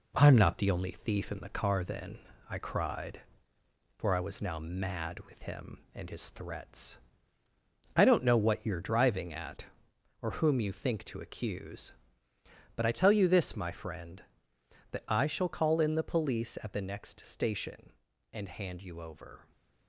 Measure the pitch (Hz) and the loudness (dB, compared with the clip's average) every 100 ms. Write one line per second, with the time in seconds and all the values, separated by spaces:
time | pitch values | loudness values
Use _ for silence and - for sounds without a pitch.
0 | _ - 147 123 90 - 98 90 92 - | _ 8 10 10 8 4 0 2 -2 -4
1 | - 104 - 98 90 - 101 98 87 101 | -2 -2 -2 -6 -8 -2 0 0 -2 -6
2 | 92 107 - - - 98 - - 80 - | -8 -12 -16 -20 -10 -8 -4 -2 -2 -4
3 | 82 - - - _ _ _ _ _ _ | -8 -12 -20 -20 _ _ _ _ _ _
4 | 104 90 90 - 98 82 80 90 95 90 | 0 0 0 -4 -4 -4 -4 -4 -4 -4
5 | 82 - - - - 90 85 87 - - | -6 -8 -14 -12 -10 -10 -12 -16 -14 -12
6 | 90 85 - - 87 82 - - - - | -8 -6 -6 -6 -8 -8 -8 -8 -8 -8
7 | - _ _ _ _ _ _ _ _ - | -20 _ _ _ _ _ _ _ _ 4
8 | 220 226 127 120 107 104 110 87 - 113 | 6 6 4 4 2 0 -2 -4 -2 2
9 | 131 98 85 78 78 78 - _ _ _ | 2 0 -6 -8 -10 -12 -18 _ _ _
10 | _ _ 117 - 160 131 101 - 127 107 | _ _ -6 0 2 2 0 -2 -4 -4
11 | - - 87 - 113 90 82 90 - - | -6 -10 -12 -6 -4 -4 -10 -10 -12 -12
12 | _ _ _ _ - - - - 117 - | _ _ _ _ -20 -20 -14 -2 -2 4
13 | 190 214 180 180 - 107 87 - 95 85 | 4 6 6 4 2 -2 -6 -6 -8 -8
14 | 85 87 - _ _ _ _ - _ - | -12 -14 -20 _ _ _ _ -20 _ -10
15 | - 110 139 - 180 - 156 165 156 156 | 0 0 2 0 -4 2 2 4 4 2
16 | - 170 151 117 120 - 107 104 95 101 | 0 0 2 0 -2 -4 -4 -4 -4 -6
17 | - - - - 117 104 - - - _ | -6 -8 -8 -2 -2 -2 -6 -10 -20 _
18 | _ _ _ 110 98 85 95 90 95 82 | _ _ _ -8 -8 -6 -8 -8 -10 -10
19 | 82 76 - - - _ _ _ | -10 -12 -16 -18 -20 _ _ _